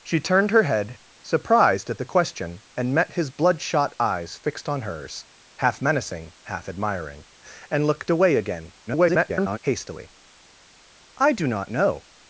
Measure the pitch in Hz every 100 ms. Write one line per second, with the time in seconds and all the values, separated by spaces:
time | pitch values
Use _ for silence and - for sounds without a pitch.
0 | - 147 - 185 202 226 156 110 104 127
1 | - - - 160 - 233 143 98 - 113
2 | - 185 170 - 85 90 - - 123 143
3 | - - 143 - 170 170 - 156 143 -
4 | 117 90 85 - 151 - - 143 107 80
5 | 69 - - - - - 127 - 131 147
6 | - 85 82 - - 92 90 87 104 95
7 | 76 73 - _ - - - 147 147 147
8 | - 165 185 127 101 85 82 - - 143
9 | 175 165 - 87 196 208 - 113 - 78
10 | - - _ - - - - - - -
11 | - - 285 247 147 107 95 117 185 73
12 | - -